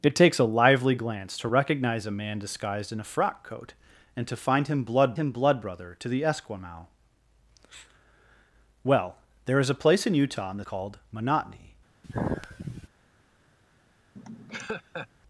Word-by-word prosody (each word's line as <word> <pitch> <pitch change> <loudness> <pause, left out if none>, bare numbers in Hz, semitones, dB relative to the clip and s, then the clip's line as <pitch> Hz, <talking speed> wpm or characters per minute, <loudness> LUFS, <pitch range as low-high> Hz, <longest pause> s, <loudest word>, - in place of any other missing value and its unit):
It 145 -1 +4
takes 175 -2 +7
a 125 - +6
lively 125 +3 +5
glance 110 -6 -7
to - - -5
recognize 125 -3 +1
a 105 - -6
man 105 +1 -6
disguised 100 +1 -6
in 110 -1 -7
a - - -13
frock - - -1
coat, - - -14 0.4
and 120 - -5
to 120 - -6
find 135 +5 +1
him 145 -4 -1
blood 125 +2 +3
him 150 -4 -1
blood 135 +2 +2
brother 90 -4 -12
to 120 - -8
the 130 +4 -1
Esquimau! 95 - -5 2.0
Well, - - +2 0.3
there 130 +2 +3
is 140 0 +2
a - - 0
place 160 +8 +4
in 205 - +1
Utah 140 -9 0
on 95 - -9
the 100 - -10
Called 100 +2 -9
Monotony. 120 +8 -3
120 Hz, 140 wpm, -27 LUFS, 105-140 Hz, 2.0 s, takes